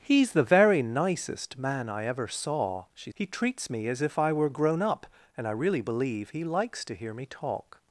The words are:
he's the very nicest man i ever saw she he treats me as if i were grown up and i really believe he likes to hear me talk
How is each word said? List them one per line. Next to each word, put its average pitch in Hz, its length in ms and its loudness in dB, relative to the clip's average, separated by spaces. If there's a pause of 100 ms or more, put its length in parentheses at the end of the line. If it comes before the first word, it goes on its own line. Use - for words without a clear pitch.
he's 277 280 6
the 156 120 6
very 185 380 8
nicest 131 760 -2
man 135 280 -4
i 107 200 -4
ever 123 200 -2
saw 101 580 -4 (100)
she - 180 -14
he 202 120 -4
treats - 420 -4
me 113 180 -4
as 123 140 -2
if 147 180 0
i 156 140 2
were 151 180 2
grown 156 320 0
up 208 240 -2 (300)
and 117 100 -6
i 107 60 -2
really 139 300 0
believe 117 480 -4
he 160 160 -6
likes 185 400 -4
to 113 100 -8
hear 110 160 -10
me 123 140 -10
talk - 520 -8 (120)